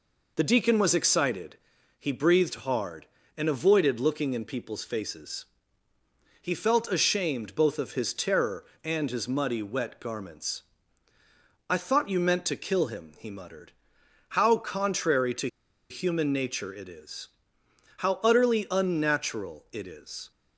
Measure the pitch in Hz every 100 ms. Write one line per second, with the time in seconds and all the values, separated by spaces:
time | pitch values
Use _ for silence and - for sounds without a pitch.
0 | _ _ _ - 147 240 233 220 196 170
1 | - 175 139 98 80 - _ _ _ _
2 | 147 120 156 180 170 - 135 120 98 80
3 | - _ _ - 156 131 170 202 151 117
4 | 139 151 143 123 107 127 - 107 - 117
5 | 101 - - - - _ _ _ _ _
6 | _ _ _ _ - 170 214 233 226 175
7 | - 208 180 127 101 - 156 143 123 -
8 | 113 - - 190 120 92 - _ 160 160
9 | 139 120 120 135 139 117 101 123 117 -
10 | 120 107 95 78 - - _ _ _ _
11 | _ _ _ _ _ _ _ 180 - 285
12 | 202 185 175 180 - 143 - 185 135 104
13 | 80 - 110 98 87 78 87 _ _ _
14 | _ _ _ 180 220 226 - 196 202 185
15 | 165 135 127 120 131 _ _ _ _ -
16 | 180 165 147 139 127 - 95 95 92 82
17 | - - - _ _ _ _ _ _ -
18 | 190 185 220 233 247 226 202 190 190 165
19 | 151 147 - 113 95 76 _ 110 92 76
20 | - - - _ _